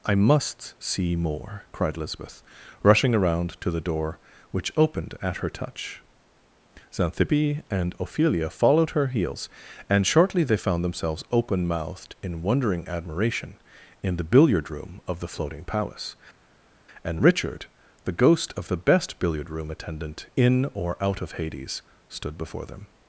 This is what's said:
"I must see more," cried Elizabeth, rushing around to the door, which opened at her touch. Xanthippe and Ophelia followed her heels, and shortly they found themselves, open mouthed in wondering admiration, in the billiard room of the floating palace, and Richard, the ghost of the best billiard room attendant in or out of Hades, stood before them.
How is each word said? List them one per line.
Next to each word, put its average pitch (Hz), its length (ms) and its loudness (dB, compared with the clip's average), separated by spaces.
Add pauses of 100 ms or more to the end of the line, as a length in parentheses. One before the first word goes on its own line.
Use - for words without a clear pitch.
"I 104 120 2
must 123 640 2
see 87 360 -2
more," 85 560 -4
cried 80 280 -2
Elizabeth, - 440 -10 (400)
rushing 113 320 6
around 87 460 2
to 95 100 -2
the 82 120 -2
door, 80 360 -2 (320)
which - 280 -4
opened 151 420 0
at 92 180 -4
her 82 120 -4
touch. - 540 -10 (880)
Xanthippe 147 800 0
and 90 300 0
Ophelia 92 500 0
followed 151 420 2
her 143 160 0
heels, 98 420 -4 (400)
and 101 160 4
shortly 180 380 4
they 120 120 2
found 87 300 0
themselves, 82 460 -4
open 95 360 2
mouthed 82 560 -6
in 85 180 -6
wondering 98 460 0
admiration, 87 720 -4 (420)
in 92 140 -2
the 82 80 -2
billiard 113 460 6
room 76 360 -12
of 87 140 -4
the 85 80 -4
floating 76 380 -8
palace, - 500 -6 (880)
and 82 180 -2
Richard, 151 440 2 (400)
the - 80 -2
ghost 160 420 4
of - 140 -8
the 90 80 0
best 151 420 2
billiard 78 300 -2
room 78 200 -6
attendant 78 680 -10
in 127 300 4
or 87 360 -4
out 98 180 0
of 87 120 -8
Hades, 73 480 -8 (260)
stood 80 300 -8
before 80 280 -8
them. 98 220 -16 (220)